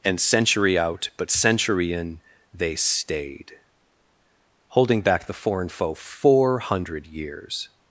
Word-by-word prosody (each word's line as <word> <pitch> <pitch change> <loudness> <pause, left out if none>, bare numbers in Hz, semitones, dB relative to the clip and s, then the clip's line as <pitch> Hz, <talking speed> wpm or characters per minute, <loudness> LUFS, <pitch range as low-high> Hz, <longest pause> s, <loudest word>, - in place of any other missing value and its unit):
And 95 -3 0
century 105 -5 +4
out 85 0 -2
but - - -6
century 95 -6 +3
in, 85 -1 -8 0.3
they 80 - -4
stayed, 70 -3 -1 1.1
holding 125 -3 +2
back - - +1
the - - -10
foreign 90 -2 -4
foe - - -5
four 135 -3 +2
hundred 90 -8 -6
years. 80 -2 -9
90 Hz, 120 wpm, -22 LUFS, 80-110 Hz, 1.1 s, century